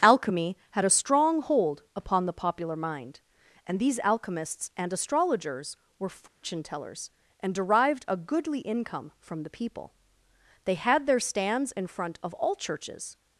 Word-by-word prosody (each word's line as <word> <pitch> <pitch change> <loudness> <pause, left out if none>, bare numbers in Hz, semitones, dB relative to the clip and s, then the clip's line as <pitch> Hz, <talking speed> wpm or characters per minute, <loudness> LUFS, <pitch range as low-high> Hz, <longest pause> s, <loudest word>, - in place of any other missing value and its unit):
Alchemy 190 -6 +7
had 195 -1 +2
a 195 - +5
strong 300 - +6
hold 160 - +2
upon 190 -2 +1
the 175 - -2
popular 170 -1 -3
mind, 155 -5 -7 0.5
and 185 +3 -2
these 270 +1 +2
alchemists 185 -7 -1
and 180 0 -4
astrologers 185 - 0 0.2
were 190 - -4
fortune 170 -2 -9
tellers 145 -1 -9 0.3
and 190 -1 -2
derived 225 +9 +4
a 190 - 0
goodly 295 - -2
income 225 -9 -5
from 165 -2 -9
the 155 - -10
people. 235 +5 -9 0.7
They 190 -1 +2
had 275 - +4
their 265 -4 +5
stands 225 +6 0
in 190 -2 -5
front 175 -2 -7
of 180 0 -7
all 340 +4 0
churches 390 - -7
195 Hz, 150 wpm, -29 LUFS, 170-250 Hz, 0.7 s, Alchemy